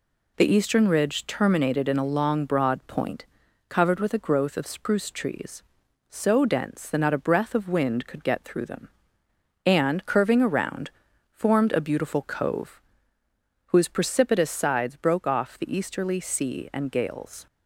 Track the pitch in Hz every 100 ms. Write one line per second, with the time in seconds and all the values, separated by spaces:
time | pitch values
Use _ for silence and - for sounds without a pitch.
0 | _ _ _ - - 208 196 226 214 160
1 | 147 - - - 202 175 135 131 135 139
2 | 135 147 147 151 143 139 135 131 - -
3 | - - - _ _ _ _ - 175 180
4 | 208 220 - 143 143 - 147 - - 208
5 | - - - - - - _ _ _ _
6 | _ - 196 233 269 135 - - - 151
7 | 151 147 - 170 226 233 185 175 131 117
8 | - 151 135 123 - - 123 - - _
9 | _ _ _ _ _ _ 180 185 139 165
10 | - 202 196 240 247 139 82 - - _
11 | _ _ _ _ 220 220 220 - 151 151
12 | 156 147 - - - - - - _ _
13 | _ _ _ _ _ _ _ 180 170 -
14 | 175 - 247 196 156 - 151 127 123 139
15 | 165 180 139 131 127 - - 185 - -
16 | 185 185 - - 135 - - 135 139 123
17 | 110 - - - - _